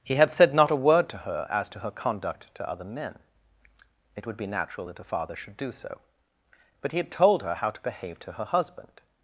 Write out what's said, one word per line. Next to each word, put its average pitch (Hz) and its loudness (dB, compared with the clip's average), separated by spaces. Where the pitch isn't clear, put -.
He 131 -2
had 151 8
said 160 8
not 151 6
a 156 4
word 156 4
to - -14
her 87 -6
as 101 -2
to - -14
her 104 -6
conduct 95 -6
to - -8
other 90 -8
men. 113 -10
It 101 -12
would 110 -8
be 107 -6
natural 92 -6
that 87 -14
a - -16
father 82 -6
should - -16
do 131 -6
so. - -12
But 139 -4
he 160 -4
had 165 -4
told 175 4
her 85 -4
how 110 -2
to - -18
behave 92 -8
to 90 -14
her 107 -8
husband. - -4